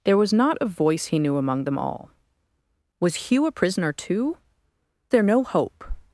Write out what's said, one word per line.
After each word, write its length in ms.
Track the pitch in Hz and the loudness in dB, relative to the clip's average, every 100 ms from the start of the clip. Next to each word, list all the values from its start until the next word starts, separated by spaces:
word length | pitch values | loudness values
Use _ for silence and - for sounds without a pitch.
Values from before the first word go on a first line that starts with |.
There 140 | - 196 | 4 2
was 160 | 208 | 4
not 240 | 214 277 330 | 2 2 0
a 60 | |
voice 400 | 247 175 156 160 | -4 0 0 0
he 140 | - 160 | -2 0
knew 180 | 147 139 | 0 0
among 260 | 135 131 | 0 -2
them 140 | 139 135 | -2 -4
all. 320 | 67 - - _ _ _ _ _ _ _ _ _ | -4 -8 -16 _ _ _ _ _ _ _ _ _
Was 300 | 175 - - | -2 -2 0
Hugh 160 | 254 | 0
a 60 | 311 | 0
prisoner 420 | - 180 190 160 | 0 -2 0 -4
too? 440 | 147 - 190 269 339 _ _ _ _ _ _ _ | -4 -4 -2 -2 -6 _ _ _ _ _ _ _
There 120 | 240 | 2
no 200 | 202 233 | 4 2
hope! 400 | 254 175 127 _ - - - | 2 -2 -2 _ -12 -12 -10